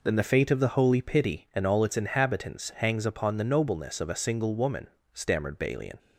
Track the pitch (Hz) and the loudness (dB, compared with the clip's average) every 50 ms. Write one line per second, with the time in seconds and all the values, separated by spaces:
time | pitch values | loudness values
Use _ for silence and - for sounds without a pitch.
0 | _ 117 107 107 101 - 131 131 139 - 143 131 135 120 - 139 131 127 127 127 | _ 2 2 2 2 4 4 4 4 4 2 2 2 2 4 4 4 4 4 2
1 | - - - 151 131 104 76 76 _ _ _ 101 95 95 101 107 110 104 - 117 | 0 2 0 2 2 2 -4 -6 _ _ _ 0 2 2 4 4 2 2 0 -2
2 | 104 - - 131 135 131 113 92 - 82 - - - - - - 113 113 113 110 | -4 -2 0 0 0 0 0 -4 -6 -10 -10 -10 -12 -12 -6 -2 -2 0 0 0
3 | 107 113 104 - 110 107 107 107 107 120 139 156 156 127 95 78 71 65 - - | -2 -4 -4 -2 -2 -2 0 0 0 2 2 2 2 2 -2 -4 -4 -10 -6 -6
4 | 85 78 85 - - 117 113 117 110 110 107 110 123 139 127 69 - - _ _ | -4 -4 -4 -4 -2 -2 -2 0 0 -2 0 0 -2 -2 -2 -6 -10 -14 _ _
5 | _ _ _ - - - 92 78 73 71 73 - 80 - 60 55 52 50 - - | _ _ _ -8 0 0 0 0 0 -6 -6 -6 -6 -6 -4 -8 -10 -12 -14 -16
6 | _ _ _ | _ _ _